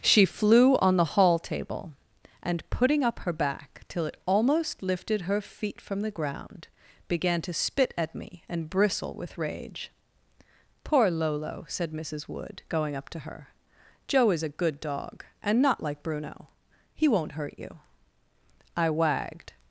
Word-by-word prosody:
She 205 -3 +9
flew 240 +7 +6
on 185 0 +4
the 170 -3 +2
hall 180 -4 +6
table, 165 +1 -6 0.5
and 175 -1 -3
putting 285 +3 +3
up 235 -1 0
her 175 - -2
back 145 -2 -4
till 165 -3 -3
it - - -9
almost 255 - +2
lifted 190 +3 -1
her 200 +4 0
feet 210 0 -7
from 200 0 -5
the 215 - -1
ground, 150 -8 -7 0.4
began 175 0 +1
to 175 - -5
spit 265 - +1
at 165 - -2
me 175 -1 -11
and 165 -2 -4
bristle 200 +3 +1
with - - -10
rage. - - -6 0.9
"Poor 250 -11 +4
Lolo," 155 -1 -3
said 165 0 -3
Missus 155 -1 -6
Wood, - - -9
going 155 -3 -1
up 135 0 -8
to 165 - -8
her. 155 +2 -13 0.5
"Joe 255 -6 +5
is 165 -4 0
a 155 -2 -5
good 160 -5 0
dog, 145 -3 -6 0.2
and 215 +4 +3
not 275 -2 +3
like 145 -1 -4
Bruno. 150 -1 -7 0.5
He 310 - +3
won't 195 - +1
hurt 145 -1 -6
you." - - -12 0.9
I 165 -1 +2
wagged 155 -2 -1
175 Hz, 160 wpm, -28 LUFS, 155-210 Hz, 0.9 s, She